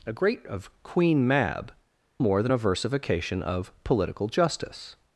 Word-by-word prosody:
A 110 - -6
great 200 - 0
of" 100 0 -10
Queen 160 -8 +3
Mab" 135 -1 +1 0.4
more 100 +1 +2
than 130 - +1
a 130 - +4
versification 95 - -1
of" 90 +1 -5
Political 100 - 0
Justice." 170 +6 -2
115 Hz, 140 wpm, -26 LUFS, 95-145 Hz, 0.4 s, a